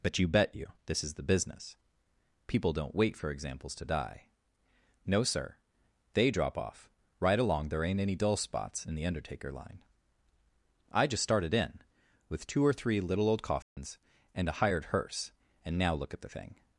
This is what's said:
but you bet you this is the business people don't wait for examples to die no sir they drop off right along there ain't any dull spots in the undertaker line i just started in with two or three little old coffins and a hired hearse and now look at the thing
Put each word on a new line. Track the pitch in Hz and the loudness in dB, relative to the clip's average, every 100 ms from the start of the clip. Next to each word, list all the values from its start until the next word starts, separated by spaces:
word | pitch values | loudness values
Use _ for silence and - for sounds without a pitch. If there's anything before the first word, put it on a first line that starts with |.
but | 87 - | 0 2
you | 87 | 4
bet | 104 - 107 | 4 4 -2
you | - - - | -12 -14 -6
this | - | -4
is | 76 - | -4 -6
the | |
business | 71 95 - - - - _ _ _ _ _ _ - | 2 2 2 -8 -18 -20 _ _ _ _ _ _ -2
people | 117 90 | 0 2
don't | 78 73 90 | 0 -2 2
wait | 110 - | 0 0
for | 78 | -6
examples | 71 73 65 71 - | -6 -8 -8 -10 -10
to | - | -2
die | 78 57 - _ _ _ _ _ _ _ _ - | -2 -2 -10 _ _ _ _ _ _ _ _ 0
no | 98 | 2
sir | 127 - - - _ _ _ _ _ | 2 -2 -4 -12 _ _ _ _ _
they | - 127 | 2 2
drop | 92 67 - | 2 0 -2
off | 57 - - _ _ _ | -8 -12 -20 _ _ _
right | 90 107 | 2 4
along | 120 78 76 | 4 2 0
there | 78 | 0
ain't | 82 98 | 0 0
any | 98 92 | 0 0
dull | 104 104 | 2 0
spots | - - 50 - - | -2 -4 -6 -8 -6
in | |
the | 78 | -2
undertaker | 85 80 - - 69 | -2 -2 -6 -10 -8
line | 65 - - _ _ _ _ _ _ _ _ _ _ _ | -10 -12 -18 _ _ _ _ _ _ _ _ _ _ _
i | 107 139 | 2 2
just | 110 | 2
started | - 110 82 | 2 2 4
in | 110 80 - - _ _ _ _ | 2 0 -6 -20 _ _ _ _
with | 82 | -8
two | - 143 | -2 4
or | 143 | 4
three | 135 120 104 | 4 2 2
little | 87 95 107 | 2 2 4
old | 110 | 2
coffins | - 69 - - 69 - _ _ _ | 0 -2 -2 -14 -14 -16 _ _ _
and | - 85 | -2 -2
a | - | 2
hired | 107 87 | 2 2
hearse | - 98 - - - _ _ _ | 0 -2 -2 -10 -10 _ _ _
and | - 85 | -4 0
now | 90 | 2
look | 78 69 | 0 -4
at | - | -8
the | - | -10
thing | - 50 - _ | -12 -14 -20 _